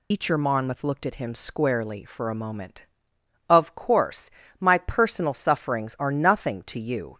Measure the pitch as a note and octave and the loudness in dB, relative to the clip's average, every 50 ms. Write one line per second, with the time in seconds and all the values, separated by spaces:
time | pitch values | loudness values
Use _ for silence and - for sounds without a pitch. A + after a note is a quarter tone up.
0 | _ _ G#3 - - - E3+ D3+ D3 C#3 C#3 C3+ C3 C3 B2 - - C#3+ C#3 _ | _ _ -4 -2 0 -2 0 0 2 2 0 0 0 -2 -4 -4 -4 -4 -4 _
1 | - C3+ - - B2+ A#2 A#2 - - - - - D3+ C#3 B2+ A#2 A2 G#2+ G#2+ G2+ | -6 -8 -6 -6 -8 -6 -4 -4 -6 -4 -2 0 0 2 2 0 -2 -4 -8 -12
2 | G2 - - - A#2+ A2+ A2 A2 A2 A2 A2 G#2 F#2 F#2 _ - - _ _ _ | -14 -18 -10 -6 -6 -4 -4 -4 -6 -8 -8 -10 -12 -12 _ -20 -20 _ _ _
3 | _ _ _ _ _ _ _ _ _ - E3+ E3+ D#3+ - _ - - - A#3+ G3 | _ _ _ _ _ _ _ _ _ 6 6 6 6 4 _ -12 -2 2 2 2
4 | A2 - - - - - _ - - - _ _ F#3 F#3 F3+ F3+ - - - - | 2 0 -4 -10 -10 -12 _ -20 -20 -20 _ _ 4 4 4 4 2 -2 0 2
5 | A#3 A3 - - F3 D3 C3+ - - D#3 D3 - - - B2 A2+ G#2+ A2+ - - | 0 2 0 -2 -2 -2 -2 0 2 0 0 0 0 -4 -4 -4 -4 -8 -8 -4
6 | D3 C#3 C#3 D3 D#3 F3+ G#3 - - D3 G#2 F#2 - - - A#2+ A2 A#2 B2 G#2+ | -4 -2 -2 2 4 4 4 4 0 -6 -6 -6 -10 -10 -10 -8 -6 -4 -6 -6
7 | E2 C2+ C2 | -6 -8 -14